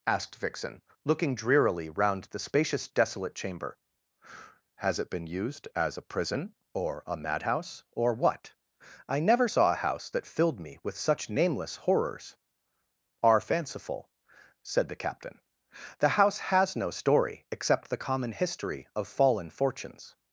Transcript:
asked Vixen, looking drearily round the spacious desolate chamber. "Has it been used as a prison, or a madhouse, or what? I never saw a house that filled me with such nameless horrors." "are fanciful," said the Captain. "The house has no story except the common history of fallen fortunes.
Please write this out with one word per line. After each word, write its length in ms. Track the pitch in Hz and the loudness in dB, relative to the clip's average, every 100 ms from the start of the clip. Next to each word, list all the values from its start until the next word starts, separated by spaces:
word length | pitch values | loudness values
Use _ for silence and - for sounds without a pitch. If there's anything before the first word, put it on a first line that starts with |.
| - | 2
asked 280 | 98 - | 0 -2
Vixen, 460 | - 92 - 67 55 _ _ | -4 -6 -4 -10 -10 _ _
looking 300 | 135 160 156 | -2 0 0
drearily 520 | 123 113 143 117 87 80 | -2 2 4 4 0 -4
round 360 | 80 104 98 | 0 2 0
the 160 | - 101 | -6 -10
spacious 480 | - 143 156 139 - | 0 0 2 -2 -2
desolate 480 | - 113 104 92 | 2 2 0 -6
chamber. 420 | - 101 87 64 - _ _ _ _ - - - _ _ _ | -6 -8 -6 -8 -10 _ _ _ _ -20 -20 -20 _ _ _
"Has 200 | 98 90 | -2 -2
it 140 | 85 | -4
been 160 | 90 82 | -4 -4
used 400 | 90 113 - - | -4 -4 -6 -8
as 200 | 87 80 | -2 -2
a 60 | - | -4
prison, 540 | _ 95 87 123 196 _ _ | _ -4 -2 -4 -6 _ _
or 300 | 98 82 73 | -4 -4 -6
a 100 | - | -6
madhouse, 680 | 87 78 78 92 135 - - _ | -6 -2 -2 0 -2 -4 -16 _
or 240 | - 120 | -2 0
what? 400 | 117 160 - - _ _ _ - - - | 2 0 0 -16 _ _ _ -20 -20 -4
I 120 | 139 | 0
never 280 | 170 240 | 4 4
saw 280 | 247 - 95 | 4 4 4
a 100 | 85 | 4
house 300 | 85 67 - | -2 -4 -4
that 160 | - - | -6 -4
filled 340 | - 165 113 | 0 0 0
me 180 | 80 - | -10 -8
with 140 | 104 - | -8 -2
such 320 | - 147 - | 0 0 0
nameless 460 | 107 175 117 80 - | 0 2 0 -6 -4
horrors." 580 | - 185 78 - - _ _ _ _ _ _ _ _ _ | 0 2 0 -6 -16 _ _ _ _ _ _ _ _ _
"are 180 | 117 110 | 6 6
fanciful," 720 | - 165 151 101 - 58 - _ _ - - _ | 4 -2 -2 -8 -6 -8 -10 _ _ -20 -20 _
said 240 | - - 82 | -2 0 0
the 100 | 85 | -4
Captain. 420 | - - - - _ _ _ - - - | -6 -6 -14 -16 _ _ _ -20 -18 0
"The 180 | 147 170 | 0 4
house 200 | 202 - | 4 2
has 360 | - 190 190 | 0 2 2
no 160 | - 92 | 0 -4
story 560 | - - 139 76 - _ | 0 2 4 2 -4 _
except 360 | - - 131 - | -6 0 0 0
the 160 | 120 | -6
common 280 | - 135 123 | -2 -2 -4
history 560 | - 175 - 95 76 - 107 | -2 -4 -4 -6 -6 -6 -6
of 100 | 98 | -6
fallen 420 | - 135 107 82 | 2 4 4 -4
fortunes. 680 | - 135 - - - - _ _ | -2 -2 -2 -14 -14 -20 _ _